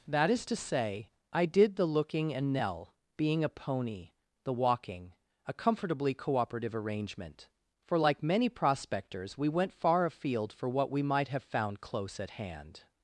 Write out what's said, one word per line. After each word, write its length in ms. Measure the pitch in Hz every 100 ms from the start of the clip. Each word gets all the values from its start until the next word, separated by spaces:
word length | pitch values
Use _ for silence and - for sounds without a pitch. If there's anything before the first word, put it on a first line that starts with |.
| -
That 240 | 147 165
is 140 | 240 -
to 100 | 220
say, 560 | - 143 110 101 110 _ _
I 140 | 160 175
did 300 | 190 214 196
the 100 | 170
looking 480 | 151 151 160 156
and 200 | 127 139
Nell, 400 | 135 107 82 90 _ _ -
being 260 | 156 160
a 60 | 151
pony, 640 | - - 131 123 98 85 _ _ _
the 100 | -
walking, 600 | 123 127 120 - 90 90 - _ _ -
a 80 |
comfortably 600 | - 233 220 185 139 139
cooperative 600 | 135 - 131 117 117 117
arrangement, 760 | 110 107 107 104 - 85 73 - _ _ _ _
for 120 | 170
like 260 | 151 143
many 260 | 151 202 247
prospectors 880 | - 151 139 - 101 - 95 95 -
we 120 | 151
went 240 | 160 185
far 320 | - 170 175 170
afield 480 | - 151 117 107
for 160 | - 127
what 220 | 135 131
we 100 | 143
might 260 | 143 139 143
have 140 | 135
found 380 | - 123 107 101
close 380 | - 113 98 -
at 120 | 95
hand. 520 | - 98 78 76 82 _ _